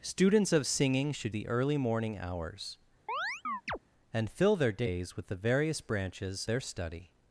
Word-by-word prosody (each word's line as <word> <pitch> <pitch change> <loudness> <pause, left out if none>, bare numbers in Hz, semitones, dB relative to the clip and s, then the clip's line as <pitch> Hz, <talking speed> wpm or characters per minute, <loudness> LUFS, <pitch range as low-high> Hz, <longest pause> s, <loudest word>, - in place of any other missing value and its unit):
Students 195 +1 +5
of 160 -6 +5
singing 135 +1 +3
should 115 -5 -4
the 105 -1 -6
early 130 +5 +2
morning 115 -5 -1
hours, 90 +2 -7 1.3
and 110 -2 -1
fill 195 - +4
their 125 - +3
days 90 -5 -3
with - - -10
the 110 - -5
various 135 - +2
branches 95 -2 -4
their 115 +4 0
study. 85 -6 -8
115 Hz, 150 wpm, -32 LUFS, 95-140 Hz, 1.3 s, Students